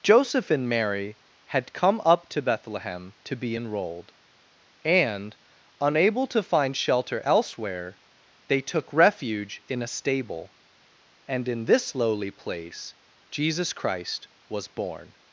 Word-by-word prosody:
Joseph 245 +4 +6
and 135 -5 +2
Mary 105 -3 -1 0.3
had 130 -2 -2
come 200 +5 +3
up 170 +1 +6
to 150 - -2
Bethlehem 95 -7 -4
to 135 - -5
be 120 -2 -4
enrolled, 105 -7 -6 0.7
and, 115 - +3 0.5
unable 180 - +4
to 230 -4 +1
find 135 -7 +1
shelter 125 -2 +1
elsewhere, 100 - 0 0.5
they 135 -1 +3
took 150 +1 -4
refuge 120 - +3
in 125 -2 -3
a - - -5
stable, 130 -10 -3 0.7
and 125 -2 -3
in 115 -2 -3
this 245 - +3
lowly 110 -5 0
place 85 -2 -9 0.3
Jesus 160 +4 0
Christ 90 - -4 0.2
was - - -6
born. - - -8
125 Hz, 125 wpm, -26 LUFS, 105-165 Hz, 0.7 s, Joseph